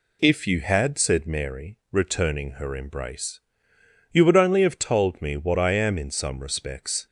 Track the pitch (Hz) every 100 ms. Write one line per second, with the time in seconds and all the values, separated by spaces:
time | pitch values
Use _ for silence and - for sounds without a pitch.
0 | _ _ 151 151 - 87 73 98 135 143
1 | - 85 80 78 69 65 78 110 _ 98
2 | 92 - 82 73 69 67 69 67 69 69
3 | 62 - - - _ _ _ _ _ _
4 | _ 170 165 180 185 196 185 - - 113
5 | 95 - 73 73 80 85 90 101 107 90
6 | 69 - 69 65 67 - 67 67 - -
7 | -